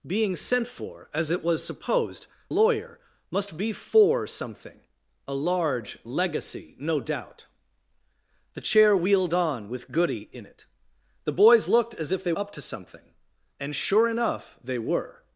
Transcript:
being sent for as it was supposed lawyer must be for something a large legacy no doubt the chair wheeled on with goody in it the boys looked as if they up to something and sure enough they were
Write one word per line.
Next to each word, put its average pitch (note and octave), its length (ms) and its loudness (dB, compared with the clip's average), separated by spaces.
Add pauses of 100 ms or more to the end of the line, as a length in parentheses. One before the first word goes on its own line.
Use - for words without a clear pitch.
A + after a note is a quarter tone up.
being F#3+ 300 0
sent B3 300 2
for F2+ 480 -12
as D#3 160 -2
it E3 140 -2
was E3 220 0
supposed D3 600 -2 (220)
lawyer D3+ 500 0 (320)
must E3+ 260 -2
be G#3+ 160 -2
for E3 540 4
something - 540 -6 (480)
a C#3 80 -4
large D3+ 680 0
legacy C3+ 760 -4
no D3+ 200 -2
doubt A#2+ 460 -8 (1080)
the C#3 60 -10
chair G#3+ 360 6
wheeled F#3 360 2
on D3 380 -2
with B2 220 -8
goody C3+ 400 -2
in A#2 140 -12
it - 220 -20 (600)
the D3+ 80 0
boys G#3+ 340 6
looked A3+ 280 2
as D3 140 -6
if F3+ 140 -2
they F3 140 0
up G3+ 140 -6
to C#3+ 100 -8
something - 500 -8 (460)
and C#3+ 160 -6
sure A3 340 2
enough A3 540 -4
they B2 160 -4
were A#2+ 460 -4 (120)